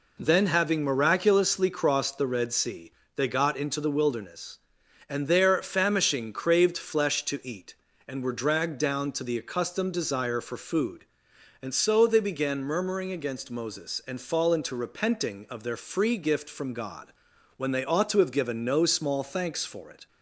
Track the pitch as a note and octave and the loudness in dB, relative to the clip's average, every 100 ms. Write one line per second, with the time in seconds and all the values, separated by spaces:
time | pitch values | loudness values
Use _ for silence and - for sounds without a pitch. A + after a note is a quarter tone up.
0 | _ - B2 F3 G3+ E3 D#3+ D#3 C#3+ C3+ | _ -4 4 4 4 2 2 0 2 4
1 | D3+ F3+ G#3 G3 F#3+ - F#3 - D#3 C#3 | 4 4 6 4 4 2 0 2 2 2
2 | C3 - C3+ B2 A#2+ - B2+ F#2 E2 _ | 0 -2 0 0 0 0 -2 -6 -16 _
3 | _ - C3+ B2+ C#3+ C#3 D3 D3 D3 C#3+ | _ -4 0 2 0 0 -4 -2 0 2
4 | D3+ A#2 F#2 E2 - - _ _ _ _ | 2 0 -10 -16 -18 -20 _ _ _ _
5 | - C#3+ C#3 F3+ F#3+ F#3 - F#3+ G3 G3+ | -8 -6 2 4 6 4 0 0 2 2
6 | - C3+ A2 G2+ E3 E3+ F3 F3 - D3+ | 0 -2 -4 -4 2 6 6 2 -4 0
7 | D3 - - C#3+ C3 G2+ - - _ _ | 0 0 -4 -6 -6 -10 -14 -20 _ _
8 | - C3 B2+ A2+ C#3 D#3 E3+ C3+ D3 C#3 | -10 -4 -4 0 0 0 -2 -2 -2 0
9 | C#3+ - B2 A#2 - F3+ F3 - F#3 F3 | -4 -4 -4 -4 -2 -4 -2 -2 -2 -2
10 | D#3 C3+ B2 A#2+ - B2 - E3 A#2+ E2+ | -2 -2 0 -4 -6 -12 -2 -2 -2 -6
11 | _ _ _ _ - _ C3 - - G#3+ | _ _ _ _ -20 _ -6 -2 2 4
12 | A3+ A3 G3+ D3 C#3+ C#3 C3+ D#3+ F#3 F#3+ | 6 4 2 -2 0 0 -2 -2 -2 -4
13 | F#3 F3+ C#3+ C3 - A#2+ A2+ G#2 E2+ - | -4 -4 -4 -6 -6 -6 -6 -8 -10 -10
14 | - B2+ - E3 E3 E3 C3+ B2 A#2+ - | -8 -10 -2 2 2 2 0 -4 -6 -2
15 | A3 A3+ B2 G2+ G#2 A#2 A2 A#2 - - | -2 0 -2 -4 -12 -8 -6 -8 -6 0
16 | A3 A3+ D3+ D3 - - C3+ A#2 G#2+ E2 | 0 0 0 -2 -2 -8 -8 -6 -8 -10
17 | - _ _ _ _ _ C3+ C3 C3 E3+ | -18 _ _ _ _ _ -2 0 2 2
18 | G#3+ G#3 D#3 C3 A#2+ A2+ A#2+ D3 E3 - | 4 4 4 2 0 -2 0 2 2 0
19 | D3+ C#3 C3 F#3 F3+ - - G2 D#2 - | 0 -2 -2 -4 -4 -4 -8 -10 -16 -20
20 | - _ | -20 _